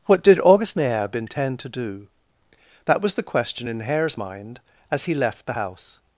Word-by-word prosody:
What 195 -3 +4
did 195 -2 +9
August 200 +3 +6
Naab 120 - -1
intend 130 +3 -4
to 135 - -10
do? 105 -5 -9 0.8
That - - +3
was 205 -2 +1
the - - -3
question 120 0 -3
in 115 -1 -6
Hare's 150 +5 -1
mind 105 +3 -11 0.3
as 145 -2 +1
he 170 - -2
left 120 -7 -3
the - - -4
house. 90 -3 -8
125 Hz, 185 wpm, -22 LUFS, 110-160 Hz, 0.8 s, did